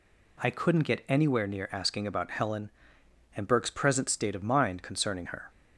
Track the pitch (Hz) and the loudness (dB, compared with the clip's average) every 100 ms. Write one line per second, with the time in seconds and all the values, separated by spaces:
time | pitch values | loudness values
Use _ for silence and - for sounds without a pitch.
0 | _ _ _ - 127 - - 165 147 113 | _ _ _ -4 -4 0 2 4 2 -2
1 | - 139 151 123 101 98 98 98 92 101 | 2 4 4 2 0 -4 -4 -4 -4 -2
2 | 101 92 87 - 110 107 104 _ - - | -2 -2 -4 -2 -2 -2 -6 _ -20 -20
3 | _ _ _ - 98 120 - - 143 131 | _ _ _ -10 2 2 2 0 2 2
4 | 131 - 110 98 104 139 113 90 - 95 | 0 -2 -2 -2 0 2 2 -2 -8 -4
5 | 107 92 85 - - - _ | -2 -4 -8 -12 -14 -20 _